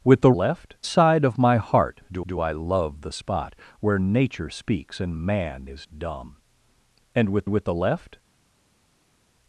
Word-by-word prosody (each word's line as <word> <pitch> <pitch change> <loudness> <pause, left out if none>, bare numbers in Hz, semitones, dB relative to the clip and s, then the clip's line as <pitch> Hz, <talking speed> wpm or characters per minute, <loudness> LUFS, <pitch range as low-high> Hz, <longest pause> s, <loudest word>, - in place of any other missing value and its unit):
"With 130 +1 +8
the 135 - +9
left 155 +6 -2
side 160 -5 +5
of 120 -4 0
my 120 -1 +6
heart 105 - +1
do 90 -1 -8
do 90 -1 -6
I 80 -1 -1
love 75 -2 -3
the - - -10
spot - - -5 0.2
where 105 -1 +1
nature 95 - 0
speaks - - -5
and 85 -3 -5
man 80 -7 -4
is 70 +1 -15
dumb." 75 -7 -11 0.8
"And 115 -4 +3
with 105 0 -1
with 105 -2 0
the - - -2
left?" 85 +2 -3
95 Hz, 160 wpm, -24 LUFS, 80-120 Hz, 0.8 s, the